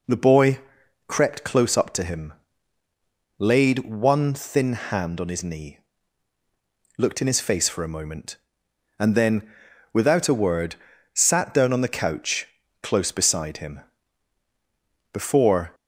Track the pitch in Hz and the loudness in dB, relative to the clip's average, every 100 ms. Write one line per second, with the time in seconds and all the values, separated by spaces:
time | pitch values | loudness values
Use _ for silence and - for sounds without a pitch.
0 | - 120 131 135 135 131 - _ _ _ | -2 2 6 6 6 2 -10 _ _ _
1 | - - 143 - - 131 120 - - - | -6 0 0 0 -2 0 2 0 -2 -4
2 | 87 82 78 - _ _ _ _ _ _ | -6 -8 -12 -18 _ _ _ _ _ _
3 | _ _ _ _ 101 127 135 127 113 107 | _ _ _ _ 2 4 4 0 -4 0
4 | 127 143 143 139 - 147 131 117 - 104 | 2 2 0 -4 -4 -2 -2 -4 -4 -4
5 | 87 85 87 87 87 80 73 - _ _ | -4 -6 -6 -6 -8 -10 -12 -18 _ _
6 | _ _ _ _ _ _ _ _ _ - | _ _ _ _ _ _ _ _ _ -2
7 | 120 - 131 127 - 92 - - 82 78 | -2 0 -2 -2 0 -2 -2 -4 -8 -8
8 | 78 78 - - _ _ _ _ _ _ | -10 -12 -14 -20 _ _ _ _ _ _
9 | 107 107 113 107 - - - _ _ 113 | 2 4 2 0 -4 -20 -20 _ _ 2
10 | 120 170 165 123 98 85 85 - - _ | 2 2 0 0 0 0 -4 -10 -20 _
11 | _ - - 175 - 143 127 127 127 - | _ -2 0 0 0 0 2 0 -2 -2
12 | 85 76 - - - _ _ _ - 107 | -4 -4 -6 -6 -8 _ _ _ -2 -2
13 | 90 - - 87 78 73 76 73 _ _ | 0 0 0 0 -6 -10 -12 -14 _ _
14 | _ _ _ _ _ _ _ _ _ _ | _ _ _ _ _ _ _ _ _ _
15 | _ 104 - 143 117 92 87 _ | _ -10 0 4 4 2 -2 _